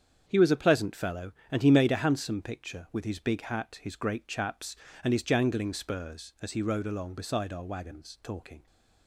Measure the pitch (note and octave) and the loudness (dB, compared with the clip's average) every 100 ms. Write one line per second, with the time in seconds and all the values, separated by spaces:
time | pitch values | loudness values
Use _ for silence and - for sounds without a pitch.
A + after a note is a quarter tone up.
0 | _ _ _ G3 E3+ D3 F3 D3+ G2+ - | _ _ _ 6 6 6 4 4 2 -4
1 | G2 F2 F#2 - _ C#3 C#3 C#3 C3 A#2+ | -6 -6 -10 -14 _ 4 8 8 8 2
2 | D3+ C#3 - G#2 G#2+ A2+ - F2+ F2 A2+ | 0 0 -2 -6 -6 -12 -10 -14 -8 -6
3 | G#2 G2 - G#2+ - A2+ - - C3+ - | -6 -4 -2 -4 -4 -8 -8 -12 -12 -4
4 | G#2+ A2 - - G2+ - - - - - | -4 -4 -6 -4 -4 -6 -14 -14 -20 -6
5 | B2 A#2+ - B2 B2 A2+ G#2 F#2+ - F#2+ | 0 0 2 2 4 0 -4 -6 -8 -8
6 | E2 D#2+ - _ - A2+ G#2 G#2 G#2 G2+ | -8 -12 -18 _ -8 -4 -2 -2 -4 -6
7 | F2+ F#2 - A#2+ G2 F#2 F2+ F#2+ E2 D2+ | -8 -10 -4 -4 -4 -8 -8 -10 -10 -14
8 | - - - F#2 - D#2 _ _ _ _ | -18 -16 -12 -12 -12 -20 _ _ _ _